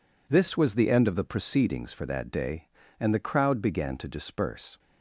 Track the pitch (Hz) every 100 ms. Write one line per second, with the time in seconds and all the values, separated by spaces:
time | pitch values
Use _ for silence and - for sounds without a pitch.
0 | _ _ _ 147 185 - 147 101 113 123
1 | 110 87 - 104 - 139 117 64 60 -
2 | 67 67 62 78 65 80 _ _ - _
3 | 113 107 - 147 139 127 101 82 71 65
4 | - 76 - - 90 53 - - _ _